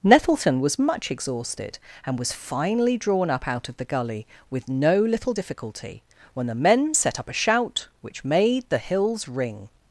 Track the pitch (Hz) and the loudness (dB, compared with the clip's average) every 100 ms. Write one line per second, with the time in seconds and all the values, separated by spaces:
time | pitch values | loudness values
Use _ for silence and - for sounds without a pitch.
0 | 190 277 - 302 175 131 143 - 285 - | 8 8 8 2 2 2 0 0 0 -2
1 | - 127 - 120 120 - 101 - - - | -6 -6 -6 -6 -6 -8 -10 -12 -20 -12
2 | - 127 120 - - 131 170 226 240 240 | -6 -4 -4 -6 -6 -2 0 2 2 0
3 | 202 190 175 131 - 123 - 123 123 135 | 0 0 2 -2 -2 -6 -6 -10 -4 -2
4 | 120 107 - - _ 131 127 131 151 196 | -2 -6 -10 -20 _ -8 -4 2 4 4
5 | 226 226 - 208 - - 113 - 107 - | 2 0 -2 -4 -6 -10 -10 -12 -14 -16
6 | _ _ - 131 120 113 165 240 302 302 | _ _ -12 -6 -4 2 4 4 4 0
7 | 120 - - - - 226 240 - - _ | 0 -2 -8 -2 2 2 0 -6 -10 _
8 | 113 - 135 160 220 254 - 127 - 190 | -16 -10 0 2 4 0 -2 -4 -2 0
9 | 208 220 147 127 123 107 98 _ _ | 0 -2 -6 -4 -4 -6 -16 _ _